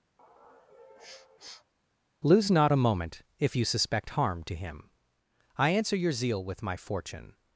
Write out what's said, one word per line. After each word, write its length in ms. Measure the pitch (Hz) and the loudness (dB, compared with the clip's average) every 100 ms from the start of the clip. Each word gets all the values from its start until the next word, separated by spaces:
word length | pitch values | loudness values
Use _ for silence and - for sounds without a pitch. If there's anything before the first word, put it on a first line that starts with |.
| _ _ - - - - _ - - - - - - _ - - _ _ _ _ _ _ | _ _ -20 -20 -20 -20 _ -20 -20 -20 -20 -20 -20 _ -20 -20 _ _ _ _ _ _
Lose 240 | 147 202 202 | 4 4 6
not 220 | 170 147 | 4 6
a 60 | 143 | 4
moment 460 | 120 95 82 - _ _ | 4 2 -4 -12 _ _
if 160 | 143 127 | -2 0
you 80 | |
suspect 460 | 113 113 - 110 - | -2 -2 -2 -2 -4
harm 340 | - 123 87 | -2 -2 -2
to 100 | 82 | -8
him. 360 | 82 92 71 - _ _ _ _ _ _ - | -8 -8 -12 -18 _ _ _ _ _ _ -2
I 140 | 143 | 0
answer 260 | 196 220 196 | 0 0 0
your 160 | 175 | 0
zeal 320 | 120 123 101 | 0 -2 -2
with 180 | 92 92 | -4 -6
my 140 | 101 90 | -6 -6
fortune. 580 | - 98 - 78 53 _ _ | -4 -6 -6 -14 -16 _ _